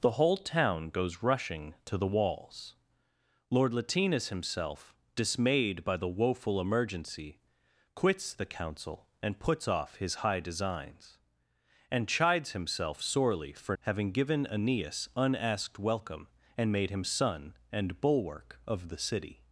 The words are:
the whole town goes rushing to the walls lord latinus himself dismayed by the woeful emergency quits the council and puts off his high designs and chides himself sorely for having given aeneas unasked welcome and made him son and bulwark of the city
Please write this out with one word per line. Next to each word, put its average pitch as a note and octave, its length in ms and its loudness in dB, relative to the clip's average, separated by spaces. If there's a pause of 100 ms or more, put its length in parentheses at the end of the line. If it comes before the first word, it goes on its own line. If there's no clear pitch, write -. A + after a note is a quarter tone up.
the A#2+ 100 6
whole D#3 260 4
town F#2+ 520 0
goes F2+ 320 -2
rushing E2 540 -2 (100)
to - 100 -4
the F#2+ 140 2
walls - 680 -2 (760)
lord B2+ 200 4
latinus C#3+ 580 0
himself E2+ 680 -6 (160)
dismayed A#2 720 2
by F#2+ 120 0
the F2+ 120 -2
woeful G#2 520 0
emergency F#2 800 -2 (560)
quits - 400 0
the - 140 -6
council D#2+ 600 -8 (140)
and G#2 180 -2
puts - 280 0
off F2 300 0
his - 280 -4
high G2 140 2
designs E2 800 -6 (720)
and A#2+ 160 2
chides E3+ 460 2
himself E2+ 460 -4
sorely F#2 540 0
for - 260 -4
having G2+ 320 0
given C#3 340 2
aeneas G#2+ 720 -2
unasked A#2 640 0
welcome G2+ 480 -2 (300)
and A2+ 120 2
made G2+ 200 2
him F#2+ 160 -2
son D#2+ 480 -2 (180)
and G2 300 -2
bulwark G#2 680 0
of F2 220 -4
the E2+ 80 -8
city - 540 -6